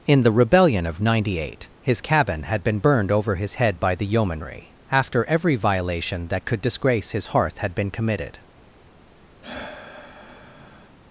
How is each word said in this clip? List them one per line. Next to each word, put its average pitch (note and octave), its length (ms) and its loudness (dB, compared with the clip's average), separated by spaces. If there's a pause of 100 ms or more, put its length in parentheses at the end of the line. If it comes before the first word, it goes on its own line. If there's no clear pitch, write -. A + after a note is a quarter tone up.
In C#3 160 6
the A2+ 80 6
rebellion A#2+ 560 4
of E2 120 -8
ninety G#2+ 380 0
eight C2+ 320 -8 (100)
his - 220 0
cabin G#2 420 0
had G2 200 -4
been G#2+ 160 0
burned A2 320 2
over G#2 240 2
his G2 200 -4
head G#2 240 0
by F#2 140 0
the G2 140 -2
yeomanry, F#2 680 -2 (160)
after C3 360 0
every E3 300 0
violation F2+ 760 -2
that F#2+ 140 -2
could - 180 -2
disgrace B2 500 -2
his G#2+ 160 -4
hearth F#2 320 0
had F#2 160 -6
been G2+ 160 -2
committed. G#2+ 480 -4 (2750)